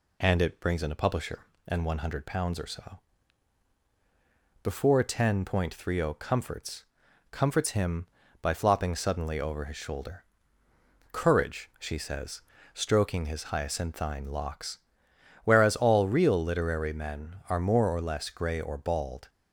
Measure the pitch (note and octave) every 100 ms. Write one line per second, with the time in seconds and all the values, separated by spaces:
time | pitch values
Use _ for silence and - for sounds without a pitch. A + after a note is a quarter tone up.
0 | _ _ F#2 F2 E2+ - F2 E2+ D2+ D2+
1 | F#2+ D#2+ - - _ _ - E2+ E2 D#2
2 | D#2+ D2+ - F#2 F2+ E2+ - - - F#2+
3 | _ _ _ _ _ _ _ _ _ _
4 | _ _ _ _ _ _ - - C#3 C3+
5 | A#2+ - A#2 G2+ F#2 G2 E2+ - - F2+
6 | D#2 D2+ - B2+ - - - - _ _
7 | _ _ _ - C#3 D#3+ D3+ G#2+ F2 E2+
8 | F2+ _ _ _ E2 D#2+ G#2+ G2 F2+ E2+
9 | - F2 D#2+ D#2 D2 D2+ C#2+ D2+ - C#2+
10 | C2 F#2 _ _ _ _ _ _ _ _
11 | _ - E3+ B2 C2+ - - _ - D#2+
12 | - C#2 - - _ _ - - - G#2+
13 | G2+ F2+ D2+ D#2 - D#2 C#2+ - E2+ -
14 | D#2 C#2+ C#2 D2 C#2+ - - - _ _
15 | _ _ - - - A2 G#2+ - A#2+ G#2+
16 | G2 C3 E3+ F#2+ E2 F2 E2 D#2+ D#2 D2+
17 | D2+ D2 D#2 F#2 - F2+ F2+ A#2 G#2 E2+
18 | E2 D2+ - - E2 E2 - D2 F2 E2
19 | C#2 B1+ - _ _